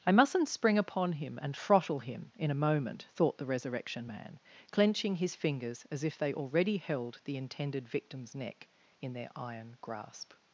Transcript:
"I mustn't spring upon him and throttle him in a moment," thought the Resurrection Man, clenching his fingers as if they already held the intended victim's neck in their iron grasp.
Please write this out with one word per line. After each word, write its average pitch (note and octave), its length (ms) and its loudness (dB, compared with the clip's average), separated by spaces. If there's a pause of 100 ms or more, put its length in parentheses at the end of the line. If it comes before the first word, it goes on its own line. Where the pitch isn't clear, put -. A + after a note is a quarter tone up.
"I F#3 60 6
mustn't C#4 380 6
spring G#3+ 280 4
upon F#3 360 0
him C3+ 260 -6
and C#3 180 -4
throttle E3+ 420 4
him A#2 380 -10
in D#3 140 0
a C#3+ 40 0
moment," D3 560 2
thought - 280 2
the C#3+ 80 -6
Resurrection B2 640 -4
Man, A2+ 320 -12 (320)
clenching G#3 460 2
his F3 180 0
fingers B2 560 -2
as C#3 120 -4
if D#3 140 -2
they D3 160 -2
already E3 440 0
held B2+ 480 -4
the C#3+ 120 -4
intended C3+ 520 -4
victim's C3 460 -6
neck B2 340 -10 (320)
in C3 120 -6
their A#2+ 220 -8
iron A#2 460 -10
grasp. - 520 -10 (200)